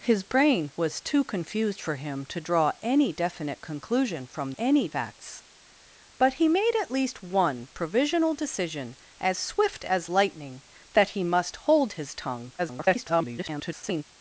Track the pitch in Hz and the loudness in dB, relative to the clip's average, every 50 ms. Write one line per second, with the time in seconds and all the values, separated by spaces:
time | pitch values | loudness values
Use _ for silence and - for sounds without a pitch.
0 | - - 226 196 185 - - 262 285 302 262 185 151 143 - - 170 156 - - | 4 2 2 2 2 0 2 4 6 6 4 2 0 -4 -2 -2 -2 -2 -2 -4
1 | - - - 285 269 - - 185 160 - - 214 220 208 196 - - 170 151 127 | -6 0 2 2 2 2 -2 -4 -4 -2 -2 0 0 0 -2 -2 -4 -6 -4 -4
2 | 139 151 139 139 139 - - 180 156 - 175 165 156 147 - - - 226 262 294 | -4 -6 -6 -6 -8 -8 -8 -8 -2 0 2 4 4 2 0 -2 -2 2 4 4
3 | 294 208 151 - 170 175 - - 156 147 135 - - - 156 143 - - 233 254 | 4 2 0 -2 -2 -2 -2 -4 -6 -6 -6 -8 -8 -8 -8 -8 -4 0 0 0
4 | 269 226 175 143 127 - - 160 139 135 131 - 220 262 285 294 220 151 - 139 | 0 0 -2 -6 -8 -8 -6 -6 -6 -6 -4 -2 2 4 4 4 2 0 -2 -4
5 | 120 107 - - - - - - - - - - - - - - - - - - | -4 -4 -8 -16 -18 -16 -16 -18 -20 -20 -20 -20 -20 -20 -20 -20 -20 -20 -20 -20
6 | - - - - 254 269 262 - 330 311 320 381 427 466 466 440 370 - 247 269 | -20 -20 0 2 2 2 4 4 4 4 4 4 2 2 2 0 -2 0 0 0
7 | 269 247 - - - 175 180 196 180 156 131 120 120 - - - 175 156 185 240 | 0 -2 -4 -10 -10 -2 2 2 2 2 0 -4 -10 -14 -6 -6 -6 0 0 0
8 | 285 285 339 339 330 320 311 - 311 - - - 180 160 156 147 131 117 120 - | 2 2 2 2 2 2 0 -2 -4 -6 -2 -4 -4 -4 -4 -6 -8 -8 -10 -16
9 | - - - - - 190 185 - - - - - 427 403 - - - - 185 185 | -20 -20 -12 -4 -2 -2 -2 -2 -6 -4 0 0 0 0 0 -6 -4 -2 -2 -2
10 | 160 - 175 190 202 196 - 160 147 135 127 135 - - - - - - - 214 | -2 0 2 2 2 2 0 -8 -14 -14 -14 -16 -18 -20 -20 -20 -20 2 4 4
11 | 196 - - 202 180 175 175 180 175 - - - - - 311 302 277 208 - - | 4 4 0 -2 0 2 2 0 0 0 -8 -4 4 4 6 6 4 2 -2 -8
12 | 147 139 - - - 143 123 120 120 127 - - 180 156 123 127 - 190 180 - | -8 -8 -10 -8 -6 -6 -6 -6 -8 -12 -6 -6 -4 -4 -4 0 2 2 2 2
13 | - - 165 165 160 123 120 117 - - 156 147 - - 160 - - - 190 156 | 0 0 0 0 0 -2 -6 -8 -6 -6 -6 -6 -6 -8 -8 -8 -6 -4 -4 -4
14 | 147 _ - - | -4 _ -18 -20